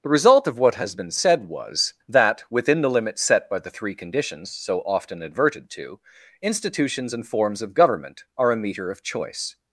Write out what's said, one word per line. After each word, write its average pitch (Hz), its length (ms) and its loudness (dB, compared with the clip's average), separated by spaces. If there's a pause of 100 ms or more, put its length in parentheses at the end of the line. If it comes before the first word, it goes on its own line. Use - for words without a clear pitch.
The 147 60 -6
result 214 380 6
of 123 100 -4
what 123 180 6
has 92 200 -6
been 87 180 -10
said 107 380 2
was, 62 440 -6 (140)
that, 113 420 4
within 131 320 0
the 139 80 2
limits 113 320 0
set - 280 2
by 98 100 -2
the - 100 -10
three 101 260 -8
conditions 90 540 -8
so - 320 -4
often 92 420 -4
adverted 98 480 -2
to, 73 280 -14 (420)
institutions 147 720 -4
and 117 140 -10
forms 107 340 -2
of 101 140 -10
government 92 480 2 (140)
are 120 160 2
a 113 40 0
meter 98 340 -6
of - 120 -12
choice. - 540 -10 (160)